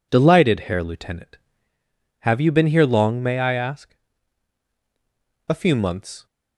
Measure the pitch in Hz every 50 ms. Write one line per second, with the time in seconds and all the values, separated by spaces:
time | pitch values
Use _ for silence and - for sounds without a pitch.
0 | _ _ - 127 135 160 180 180 151 120 101 90 - - 95 90 85 85 82 -
1 | - - 87 87 - _ - _ _ _ _ _ _ _ _ _ _ _ _ _
2 | _ _ _ _ - 117 117 123 151 165 143 160 160 156 151 165 156 131 120 107
3 | 107 110 117 123 123 123 123 127 127 127 127 123 123 127 147 - - _ _ _
4 | _ _ _ _ _ _ _ _ _ _ _ _ _ _ _ _ _ _ _ _
5 | _ _ _ _ _ _ _ _ _ - 160 - - 185 147 117 101 90 85 95
6 | _ - - - _ _ _ _ _ _ _